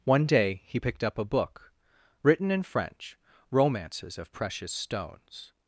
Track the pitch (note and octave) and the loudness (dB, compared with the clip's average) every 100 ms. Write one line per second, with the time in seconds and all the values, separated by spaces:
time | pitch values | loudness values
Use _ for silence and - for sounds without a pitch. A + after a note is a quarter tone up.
0 | - C3+ D3+ C#3 G2+ F#2 _ B2 B2 - | 4 4 6 4 4 -2 _ -4 -4 -2
1 | A2 - G#2 C3 F2 - - _ _ _ | -4 -4 -2 -2 -2 -8 -20 _ _ _
2 | _ _ C#3+ E3 G3 F#3+ F#3 - F2 - | _ _ 4 4 2 -2 -2 -4 -4 -10
3 | - - _ _ _ C3 C#3+ A2+ D#2 - | -18 -18 _ _ _ 2 2 2 -6 -12
4 | - - D#2+ - G2+ - F2+ - - G#2 | -12 -12 -12 -8 -8 -6 -10 -10 -6 -6
5 | D#2+ - _ - - _ | -6 -12 _ -20 -20 _